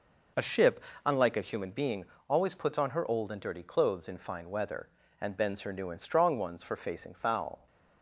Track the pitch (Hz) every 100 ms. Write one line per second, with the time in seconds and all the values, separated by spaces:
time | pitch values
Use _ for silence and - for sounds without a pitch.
0 | _ _ _ - - - 156 - - -
1 | 143 139 123 113 95 113 95 95 143 101
2 | 87 - - 147 190 - 147 143 139 143
3 | - 117 104 104 104 85 85 - 135 92
4 | 92 90 - 90 85 104 101 - - _
5 | _ _ 104 98 104 98 101 95 92 85
6 | - 160 175 127 90 87 - 107 - 85
7 | - 92 123 110 80 - _ _ _ _